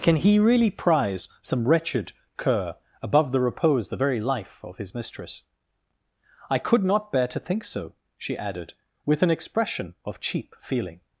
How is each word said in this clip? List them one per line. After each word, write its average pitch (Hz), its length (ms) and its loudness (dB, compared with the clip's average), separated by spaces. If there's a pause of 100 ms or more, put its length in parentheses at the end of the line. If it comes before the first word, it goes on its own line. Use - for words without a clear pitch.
Can 165 140 4
he 208 240 4
really 233 320 4
prize 120 580 0 (140)
some 120 240 0
wretched 139 460 0 (220)
cur 98 400 -2 (280)
above 131 280 2
the 131 80 2
repose 127 500 2
the 107 60 -4
very 127 240 0
life 113 440 -6
of 90 140 -14
his 98 180 -10
mistress? - 480 -10 (1040)
I 135 80 0
could 208 260 2
not 196 280 0
bear 127 160 2
to - 120 -6
think 214 240 -4
so," 82 300 -4 (240)
she - 180 -6
added, 92 380 -8 (320)
with 151 160 2
an 175 80 4
expression 165 640 -2 (100)
of - 160 -8
cheap - 400 -6
feeling. 92 420 -4 (180)